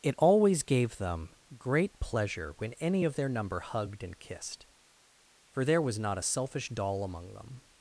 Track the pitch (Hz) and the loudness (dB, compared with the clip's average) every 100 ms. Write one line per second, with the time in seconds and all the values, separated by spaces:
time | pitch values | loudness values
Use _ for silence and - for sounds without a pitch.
0 | 147 - 165 208 208 170 - 131 120 - | 0 4 6 8 6 4 2 2 2 0
1 | 92 85 82 - _ 123 123 143 135 - | -4 -2 -6 -14 _ -10 0 2 0 -2
2 | - 113 104 - 76 - 110 - 160 190 | -2 0 -2 -4 -8 -8 -8 -4 0 2
3 | 170 143 135 120 98 87 - 117 104 101 | 0 0 -2 -2 -2 -4 -4 -4 -4 -6
4 | 90 - - 92 - - - _ _ _ | -12 -12 -14 -12 -12 -14 -18 _ _ _
5 | _ _ _ _ _ - 131 165 139 107 | _ _ _ _ _ -2 2 4 2 0
6 | 107 92 - - 139 139 - 107 98 98 | -2 -2 -2 -2 -2 -6 -6 -4 -2 -2
7 | 98 85 90 101 113 127 - _ | -4 -8 -12 -16 -16 -16 -18 _